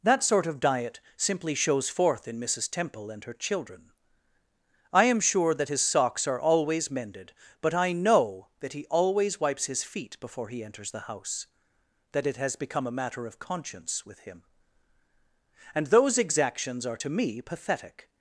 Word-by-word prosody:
That 260 +4 +5
sort 205 -10 +4
of 155 -4 -5
diet 125 -2 0 0.2
simply 175 -6 0
shows 135 -1 +2
forth 180 -1 +1
in 115 0 -8
Missus 120 -1 0
Temple 120 - -6
and 105 -1 -14
her 120 - -10
children. 120 - -6 1.0
I 190 +3 +8
am 245 -2 +4
sure 175 -5 +4
that 145 -2 -3
his 145 -2 +1
socks 125 - +3
are 130 -3 -1
always 160 -1 +2
mended, 105 -8 -9 0.3
but 160 +1 0
I 180 0 +2
know 175 - +3
that 135 - -8
he 145 0 -10
always 190 +4 +2
wipes 140 -2 0
his 135 -2 -2
feet - - -10
before - - -9
he 120 -2 -9
enters 105 -1 -10
the - - -11
house, - - -6 0.7
that 145 0 -1
it 140 - -1
has 135 0 -2
become 140 -2 -4
a 120 - -6
matter 125 -2 -5
of 110 - -14
conscience 180 -4 -6
with - - -19
him; - - -18 1.3
and 155 0 0
those 245 +3 +7
exactions 145 - 0
are 115 -1 -4
to - - -5
me - - -2
pathetic. - - -6
145 Hz, 175 wpm, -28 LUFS, 125-180 Hz, 1.3 s, I